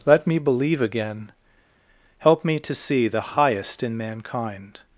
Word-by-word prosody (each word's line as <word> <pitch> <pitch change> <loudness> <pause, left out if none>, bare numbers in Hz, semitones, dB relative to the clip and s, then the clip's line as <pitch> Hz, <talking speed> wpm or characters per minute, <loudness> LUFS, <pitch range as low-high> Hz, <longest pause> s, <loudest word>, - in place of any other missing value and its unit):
Let 150 +2 +6
me 165 -1 +1
believe 145 +1 +1
again; 110 -2 -4 0.9
Help 155 +1 +5
me 155 -2 +1
to 145 - -5
see 125 -4 +2
the 110 -2 -5
highest 130 -8 +1
in 115 -2 -3
mankind! 110 -2 -8
120 Hz, 145 wpm, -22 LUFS, 110-150 Hz, 0.9 s, Let